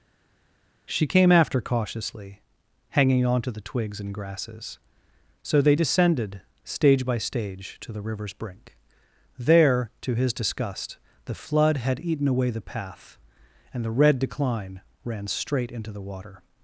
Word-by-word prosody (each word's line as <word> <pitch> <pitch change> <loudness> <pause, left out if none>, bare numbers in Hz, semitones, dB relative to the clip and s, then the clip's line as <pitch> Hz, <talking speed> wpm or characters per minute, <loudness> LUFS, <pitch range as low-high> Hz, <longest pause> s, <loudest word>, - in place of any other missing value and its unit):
She 155 - +1
came 185 +4 +6
after 160 -7 +5
cautiously, 110 -4 -5 0.5
hanging 130 -3 +4
on 125 -1 +1
to 125 - -4
the 110 -1 -10
twigs 105 0 -5
and 100 0 -7
grasses. 100 -1 -9 0.6
So 145 - +3
they 145 0 +6
descended, 145 - +2 0.2
stage 135 -2 +3
by 125 -1 -1
stage, 100 -5 -6
to 115 - -10
the 105 -1 -7
river's 105 -2 -6
brink. 100 -5 -12 0.6
There, 125 -4 +5
to 125 - -2
his 125 0 0
disgust, 110 -2 -4 0.3
the - - -6
flood 155 -1 +1
had 130 +2 -2
eaten 160 -5 -1
away 125 -1 +1
the 115 -1 -6
path, 95 -4 -11 0.6
and 120 - -4
the 115 - -3
red 145 +3 +5
decline 115 -9 -3 0.2
ran 105 -3 -5
straight 125 +3 -2
into 110 -2 -8
the 100 -1 -10
water. 95 0 -12
120 Hz, 150 wpm, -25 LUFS, 105-135 Hz, 0.6 s, came